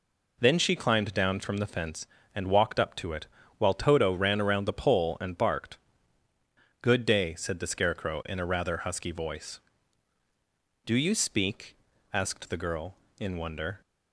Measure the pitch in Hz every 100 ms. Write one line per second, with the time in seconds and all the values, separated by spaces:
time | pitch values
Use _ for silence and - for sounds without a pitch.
0 | _ _ _ _ 120 170 - 175 - 110
1 | 101 101 95 98 - 101 101 95 82 80
2 | - _ _ 104 95 98 110 - 110 -
3 | 90 78 - - - _ 104 92 147 147
4 | 101 90 98 104 101 101 101 - - 107
5 | 82 78 95 85 107 73 - - _ _
6 | _ _ _ _ _ _ _ _ 120 123
7 | 113 104 85 82 - 87 87 - 90 82
8 | 80 78 - 95 87 90 87 85 92 -
9 | 87 82 80 76 - - _ _ _ _
10 | _ _ _ _ _ _ _ _ - 120
11 | 160 220 - 107 95 - - _ _ _
12 | _ 101 92 - - 87 87 80 85 -
13 | _ _ 101 90 82 78 80 98 _ _
14 | _